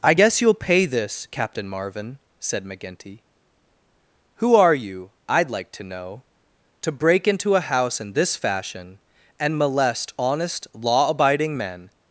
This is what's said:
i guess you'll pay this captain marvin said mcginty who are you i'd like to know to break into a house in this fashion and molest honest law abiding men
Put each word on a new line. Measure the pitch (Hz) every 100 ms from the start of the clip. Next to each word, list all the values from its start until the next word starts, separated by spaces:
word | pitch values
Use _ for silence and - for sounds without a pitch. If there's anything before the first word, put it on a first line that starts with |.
i | 151
guess | 165 214 -
you'll | 233
pay | 208 - 180 180
this | 120 104 - -
captain | - 110 - 98
marvin | 95 98 101 107 139 _ _
said | - 107
mcginty | 95 95 92 92 98 101 _ _ _ _ _ _ _ _ _ _ _
who | _ 240
are | 226 175
you | 147 104 92 92 _ -
i'd | 143 160
like | 104 90
to | -
know | 98 92 92 113 _ _ _ _ _ _
to | -
break | 139 160 180 208
into | 196 208 190
a |
house | 139 131 127 -
in | 104
this | 101 180 -
fashion | 110 95 - 95 90 95 _ _ _ _
and | 151 151
molest | 143 135 127 117 - -
honest | 127 147 170 - -
law | 113 117 123 143
abiding | 156 139 143 156 143
men | 98 90 90 _ _